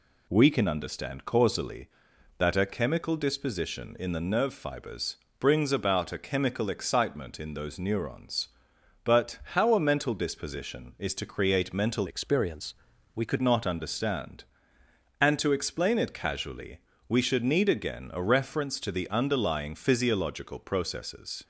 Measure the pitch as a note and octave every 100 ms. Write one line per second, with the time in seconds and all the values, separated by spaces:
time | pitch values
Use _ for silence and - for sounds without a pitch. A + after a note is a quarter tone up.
0 | _ _ _ F#2+ D3 C#3 F#2+ D2+ D2 -
1 | C2 C2+ - A#2 A#2 - B1+ A1 B1+ _
2 | _ _ - _ F2 F#2+ G2 - A#2+ E3
3 | E3 D#3+ C#3+ - C#3 F2+ D#2 - A1 -
4 | F#2 E2 E2+ A2 C3+ - C2+ B1+ - A#1
5 | - - _ _ C3+ D3+ C#3+ C3 G2+ F#2
6 | E2+ F2 - C#3 C3+ - G#2 F2+ - B2+
7 | G#2+ C#2+ B1+ B1 D#2 D2 D2 D2 F#2 G#2
8 | D2 G1+ G1+ - - _ _ _ _ _
9 | - A#2+ A#2 - - F3 A3+ A3 D3 D3
10 | - G2+ E2+ - D#2 C#2 C2 B1+ B1 -
11 | F#2+ - G2+ - F#2+ F#2+ F2+ G2 A2 A2+
12 | F#2 - - C#3 F#2 D#2 - - _ _
13 | _ - A#2 - B2+ A#2 G2 E2 D#2+ -
14 | A2 F2 - - - _ _ _ - _
15 | _ _ C#3+ D3 D3+ C#3 - - F#3 A#3
16 | A2+ - D#2 C#2+ D2+ B1 A#1+ - _ _
17 | _ A#2+ B2 B2+ A#2+ E3 G3+ B2 D#2+ A#1+
18 | B1+ D2+ F#2 B2+ B2+ D#3 C#3+ - - F2+
19 | F2 A2 C#3 C#3 G2 D#2 D2 E2 - A#2+
20 | B2 G#2 D#2+ D#2 - C2 - F#2+ F2 A#1
21 | - - - -